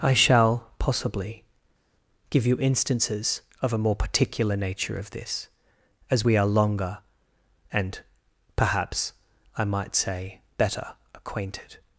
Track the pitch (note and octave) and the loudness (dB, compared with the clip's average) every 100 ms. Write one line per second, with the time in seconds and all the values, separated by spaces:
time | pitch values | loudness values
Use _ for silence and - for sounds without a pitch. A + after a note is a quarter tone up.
0 | C3+ C3 - B2 A2+ A#2+ - _ - B2+ | 4 4 6 6 6 2 -6 _ -2 0
1 | A#2+ G#2 G#2 A2 _ _ _ _ _ _ | -4 -4 -6 -10 _ _ _ _ _ _
2 | _ _ _ C3+ A#2 B2 C3+ C3 - A#2+ | _ _ _ 0 2 2 2 0 0 -2
3 | - G#2+ G#2+ - _ _ C3 A2+ A2 G#2 | 0 -4 -4 -6 _ _ -2 0 0 0
4 | - - - - G#2+ G2+ F#2+ F#2+ - G2 | 0 2 0 2 0 0 -2 -4 -6 -6
5 | F#2+ - A2+ - - _ _ _ _ _ | -8 -12 -8 -10 -10 _ _ _ _ _
6 | _ A#2+ A#2 G#2+ G2+ G#2+ G#2 G#2 F#2 G2 | _ 2 4 4 4 4 2 0 -4 -8
7 | _ _ _ _ _ _ _ G#2+ F#2 - | _ _ _ _ _ _ _ -4 -4 -8
8 | _ _ _ _ _ - G#2 G2 F2+ - | _ _ _ _ _ 0 0 0 -4 -6
9 | - _ _ _ _ - G#2 G2+ G2 - | -8 _ _ _ _ -4 -2 -2 -2 -4
10 | - F#2 F#2+ - _ - G#2+ - - - | -4 -6 -10 -14 _ -2 -2 -2 -10 -16
11 | _ - - A2+ G2 - - - _ | _ -16 -10 -6 -8 -10 -18 -20 _